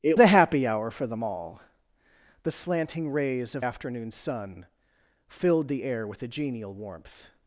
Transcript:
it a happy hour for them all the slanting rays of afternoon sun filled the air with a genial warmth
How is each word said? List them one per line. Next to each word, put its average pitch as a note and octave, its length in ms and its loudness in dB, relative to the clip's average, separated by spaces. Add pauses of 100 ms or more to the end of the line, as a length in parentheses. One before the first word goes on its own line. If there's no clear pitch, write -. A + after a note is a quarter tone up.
it D#3 160 4
a A#3+ 80 10
happy D#3+ 400 6
hour A2 240 0
for C3+ 160 -6
them A2+ 160 -6
all F2 380 -8 (800)
the D#3+ 80 -2
slanting D#3+ 600 -2
rays C3 440 -2
of B2+ 100 -4
afternoon B2 500 -6
sun G2 540 -8 (640)
filled D#3+ 400 2
the C3 160 -2
air A#2 220 -4
with G2+ 160 -10
a B2+ 60 -8
genial A#2+ 460 -6
warmth F#2+ 560 -14 (160)